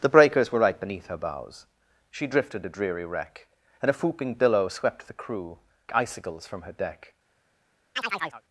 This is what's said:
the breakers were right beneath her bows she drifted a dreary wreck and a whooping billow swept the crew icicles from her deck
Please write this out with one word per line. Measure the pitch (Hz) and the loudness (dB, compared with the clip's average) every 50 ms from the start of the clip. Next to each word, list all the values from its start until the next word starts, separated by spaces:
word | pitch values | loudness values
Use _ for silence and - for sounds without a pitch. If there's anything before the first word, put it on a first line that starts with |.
the | - 135 | 0 8
breakers | 160 156 151 139 - 139 120 - | 8 8 8 8 6 0 0 2
were | - | 2
right | 117 113 98 92 - | 2 2 2 2 -2
beneath | 95 98 98 90 - | -10 -10 -10 -12 -10
her | - 90 | -14 -12
bows | 80 85 80 71 67 58 - - - - _ _ _ _ _ _ _ _ _ | -10 -8 -8 -8 -10 -14 -16 -18 -20 -20 _ _ _ _ _ _ _ _ _
she | - - 151 | -10 -10 -8
drifted | 135 131 143 - - - 101 90 | -2 0 -2 -2 -2 -10 -10 -10
a | 92 | -10
dreary | 78 98 101 95 87 87 87 | -8 -6 -6 -4 -4 -8 -8
wreck | 85 87 82 73 - _ - - _ _ _ _ _ _ _ - | -8 -8 -8 -10 -10 _ -20 -20 _ _ _ _ _ _ _ 4
and | 131 | 4
a | 139 | 4
whooping | - - 170 160 - 139 131 117 | 4 -2 -2 -2 -4 -8 -8 0
billow | - 127 120 110 101 95 | 4 4 6 6 4 2
swept | 90 - - - 117 - - - | 0 -4 -2 -2 -2 -2 -4 -20
the | - - | -18 -16
crew | - - - 120 101 87 85 85 _ _ _ _ _ _ - | -16 -10 -8 -8 -8 -8 -10 -14 _ _ _ _ _ _ -2
icicles | - 117 123 - - - - 92 82 82 - | -2 -2 -2 -2 -8 -12 -12 -12 -12 -12 -14
from | - - 92 | -14 -14 -14
her | 82 90 | -14 -16
deck | 82 - 98 82 80 _ - - _ _ _ _ _ _ _ _ _ _ _ _ _ _ _ _ _ - 220 233 202 196 165 156 123 113 _ _ | -8 -6 -6 -8 -8 _ -20 -20 _ _ _ _ _ _ _ _ _ _ _ _ _ _ _ _ _ -8 -6 -6 -6 -6 -8 -10 -10 -16 _ _